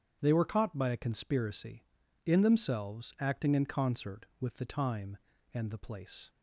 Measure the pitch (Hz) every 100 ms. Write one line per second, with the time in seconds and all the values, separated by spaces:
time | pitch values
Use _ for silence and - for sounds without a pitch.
0 | _ _ 143 160 165 208 220 143 131 120
1 | 120 110 - 135 110 - 113 110 _ _
2 | _ _ - 175 214 226 - 113 101 110
3 | - - 139 131 147 143 139 - 131 120
4 | 101 101 - _ 123 - 123 - 135 110
5 | 98 98 _ _ _ 120 110 107 - 104
6 | 92 - - _